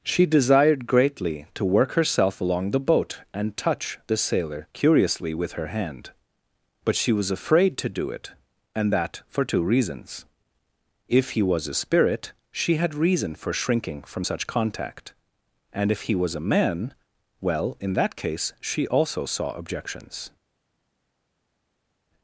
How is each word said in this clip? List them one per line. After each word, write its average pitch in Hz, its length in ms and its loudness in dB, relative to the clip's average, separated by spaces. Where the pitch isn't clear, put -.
She - 220 4
desired 139 600 4
greatly 107 640 2
to - 100 -4
work 101 280 4
herself 107 500 2
along 92 300 0
the 131 80 0
boat 135 400 0
and 104 220 -4
touch - 520 -4
the 110 100 2
sailor 78 560 -2
curiously 107 600 2
with 82 200 -4
her 80 140 -6
hand, 80 440 -6
but 110 100 2
she - 160 0
was 101 180 2
afraid 156 500 2
to 117 100 -6
do 85 200 -6
it, 57 220 -10
and 107 180 2
that 87 360 -2
for - 160 -2
two 110 200 0
reasons: 87 640 -2
if 127 220 4
he 110 120 0
was 87 240 2
a 71 80 -8
spirit 120 580 0
she - 240 0
had 160 180 -2
reason 147 400 0
for - 180 -6
shrinking 95 520 -2
from - 200 -6
such - 240 -4
contact, - 680 -4
and 101 180 0
if 104 120 0
he 117 120 -2
was 90 200 0
a 82 160 -4
man 120 440 0
well, 90 400 -2
in 95 140 -2
that 160 220 0
case - 440 -4
she - 280 -4
also 143 360 0
saw 69 300 -4
objections. 73 760 -10